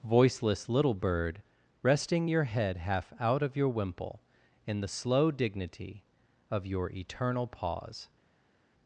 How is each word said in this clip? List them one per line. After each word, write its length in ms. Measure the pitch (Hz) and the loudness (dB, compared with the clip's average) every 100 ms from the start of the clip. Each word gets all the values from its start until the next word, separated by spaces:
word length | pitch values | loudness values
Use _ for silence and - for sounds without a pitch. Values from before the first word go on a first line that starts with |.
Voiceless 640 | 110 117 131 - 110 98 - | 6 6 6 4 0 0 0
little 280 | 120 147 | 2 2
bird, 460 | 98 95 87 85 87 _ _ _ _ | 2 0 0 -2 -6 _ _ _ _
Resting 460 | 120 147 - 170 165 | 2 2 2 -2 0
your 160 | 160 | 0
head 320 | 139 113 101 92 | 0 0 0 -2
half 380 | 87 95 - - | -2 -2 -4 -4
out 220 | 117 139 | 0 2
of 140 | 143 135 | 0 0
your 120 | 139 | 0
wimple 520 | 113 98 87 90 - _ _ _ _ - | 2 -2 -4 -10 -12 _ _ _ _ -4
In 140 | 104 | -4
the 80 | 98 | -4
slow 420 | - 123 127 160 | -4 0 4 4
dignity 760 | 139 113 98 90 - 95 101 _ _ _ _ _ | 2 -2 -2 -8 -8 -14 -14 _ _ _ _ _
of 160 | 107 95 | -6 -2
your 240 | 95 90 | -4 -4
eternal 560 | 95 90 - 123 123 123 | -6 -12 -4 -2 -2 -6
pause. 640 | - 87 85 - 113 - _ _ _ _ _ _ _ | -4 -4 -4 -10 -16 -20 _ _ _ _ _ _ _